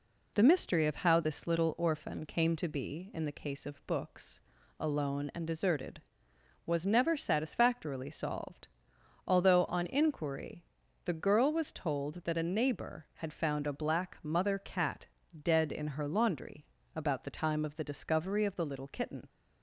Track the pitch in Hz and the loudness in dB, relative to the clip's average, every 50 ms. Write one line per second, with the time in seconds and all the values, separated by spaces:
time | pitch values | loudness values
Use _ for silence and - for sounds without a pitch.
0 | _ _ _ _ _ _ _ 208 214 262 359 - - - 185 165 156 151 147 - | _ _ _ _ _ _ _ 6 8 8 8 6 4 0 2 2 2 2 0 2
1 | - 175 165 170 160 156 147 - - 170 170 165 165 165 - - 170 165 156 - | 2 4 4 4 4 0 -4 -2 -2 0 0 2 2 0 0 0 0 0 0 -2
2 | - - 170 165 156 - - 170 160 165 165 156 - 156 147 147 117 85 113 165 | -4 -8 -6 -6 -8 -4 0 0 2 2 2 0 -2 -4 -4 -4 -4 -4 -6 -8
3 | 185 190 - 160 160 147 - - - 147 139 - - 151 143 - _ - 170 143 | -8 -8 -6 -4 -4 -4 -4 -6 -6 -6 -6 -4 -6 -10 -10 -10 _ -4 -4 -4
4 | 151 - _ - - - - - _ _ _ _ _ _ _ _ 160 156 143 147 | -4 -8 _ -16 -16 -16 -16 -20 _ _ _ _ _ _ _ _ -2 0 0 0
5 | 143 139 139 143 143 147 - - 165 156 165 - - 185 165 - - - - - | 0 0 0 -2 -4 -4 -4 -4 -4 -4 -2 0 2 0 0 0 -2 -8 -10 -14
6 | _ _ _ _ _ _ _ _ _ _ _ _ _ - 170 165 165 196 214 233 | _ _ _ _ _ _ _ _ _ _ _ _ _ -2 -2 0 2 2 2 4
7 | 254 320 330 285 - - 165 151 156 - - - 240 247 240 - - 156 135 127 | 4 2 0 0 0 0 0 0 0 -2 2 4 4 4 2 0 -6 -6 -6 -4
8 | 131 147 143 - - 139 - - - - - - - _ _ _ _ _ _ _ | -6 -8 -6 -6 -4 -4 -4 -6 -6 -10 -12 -16 -20 _ _ _ _ _ _ _
9 | _ _ _ _ _ - 185 180 175 185 180 180 180 - - 175 175 - - 277 | _ _ _ _ _ 2 2 6 8 8 6 6 4 2 0 -2 -2 0 2 2
10 | 311 311 - - 160 143 139 143 - - - 170 _ _ _ _ _ _ _ _ | 2 2 2 -2 -6 -6 -4 -6 -8 -10 -12 -14 _ _ _ _ _ _ _ _
11 | _ - 170 160 - 196 202 220 254 302 302 330 311 - - - - 170 147 143 | _ -4 -4 0 2 2 4 4 4 2 2 0 -2 -4 -8 -4 -2 -2 -2 0
12 | 139 147 156 180 - - 160 165 165 170 185 214 247 269 226 - - 71 - - | -2 -4 -6 -6 -4 -2 -2 0 0 0 0 2 2 0 0 -2 -6 -8 -8 -12
13 | - _ _ - - 156 - - - 151 151 147 143 151 139 - 156 151 160 170 | -14 _ _ -8 -8 -8 -4 -2 0 0 0 0 -2 -2 -4 -2 0 0 0 0
14 | 185 - - - - 151 160 170 185 202 196 196 _ - - 185 160 131 90 - | -2 -4 -12 -10 -6 -2 0 0 2 2 -2 -2 _ -6 -2 -2 -2 -2 -2 -6
15 | - _ _ _ _ _ - 151 147 175 165 160 160 151 - - 147 151 131 151 | -14 _ _ _ _ _ -20 -4 0 4 4 4 4 2 -2 -4 -4 -4 -4 -4
16 | 147 143 160 208 233 220 170 - - - - 151 - _ _ _ _ _ _ 160 | -4 0 2 2 2 2 0 -2 -6 -12 -12 -16 -20 _ _ _ _ _ _ -2
17 | 147 147 135 - - - - - - 156 151 151 151 151 - - 147 143 143 - | 0 0 -2 -2 -4 -10 -6 -2 0 0 0 0 -2 -2 -4 -6 -6 -6 -6 -8
18 | - - 160 160 160 190 202 214 214 202 - - 165 143 139 135 135 139 - - | -2 0 0 0 0 0 0 0 0 0 0 -2 -4 -4 -4 -8 -8 -10 -4 -6
19 | 240 - - 127 - - _ _ _ _ _ _ | -4 -4 -4 -12 -12 -14 _ _ _ _ _ _